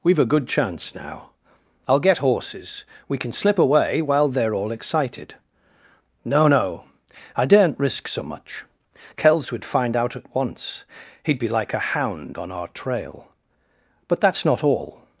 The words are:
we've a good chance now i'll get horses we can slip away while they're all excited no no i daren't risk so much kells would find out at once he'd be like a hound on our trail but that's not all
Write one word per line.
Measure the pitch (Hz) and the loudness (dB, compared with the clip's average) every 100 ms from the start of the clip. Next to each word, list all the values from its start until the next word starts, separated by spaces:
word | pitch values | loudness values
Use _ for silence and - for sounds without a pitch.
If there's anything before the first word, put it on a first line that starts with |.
we've | 170 165 | 4 4
a | |
good | 120 151 127 | 4 2 2
chance | - 110 85 - | 0 0 -4 -12
now | - 73 - - _ _ _ _ _ - | -12 -12 -12 -16 _ _ _ _ _ 0
i'll | 139 | 2
get | 175 180 | 4 2
horses | 139 110 - 95 - - - - _ | 2 0 -4 -12 -14 -16 -18 -20 _
we | 139 | -4
can | 120 | -4
slip | - 202 202 | 0 0 4
away | 139 147 87 135 | 4 4 4 0
while | 147 143 147 | 0 2 2
they're | 127 113 | 2 0
all | 101 107 | 0 -2
excited | 113 - 160 135 - 76 - _ _ _ _ _ _ _ _ | -6 -2 -2 -2 -6 -16 -18 _ _ _ _ _ _ _ _
no | 117 143 156 | -2 4 6
no | 139 95 82 - _ _ - - | 4 2 -6 -14 _ _ -20 -8
i | - | -2
daren't | 131 208 175 - | 6 6 6 2
risk | 139 - - | -2 -2 -8
so | - | -8
much | 73 76 - - - _ _ _ - | -8 -12 -12 -16 -16 _ _ _ -20
kells | - 156 160 131 | 2 4 4 -2
would | 113 | -10
find | - 139 123 | -2 0 2
out | 117 123 | 0 -2
at | 127 - | -6 -6
once | 131 131 - - - - - - - | -4 -4 -6 -12 -12 -18 -20 -20 -8
he'd | - 135 | -4 -2
be | 113 | 0
like | 113 104 | -2 -2
a | 107 | -4
hound | - 156 127 82 71 - | -2 -2 -2 -4 -10 -10
on | 90 | -8
our | 92 87 | -8 -8
trail | - 131 120 73 69 - _ _ _ _ _ _ _ _ | -8 -6 -6 -6 -14 -20 _ _ _ _ _ _ _ _
but | 175 | 0
that's | 196 - | 2 2
not | 160 123 | 0 2
all | 147 120 73 - _ _ | 2 0 -4 -14 _ _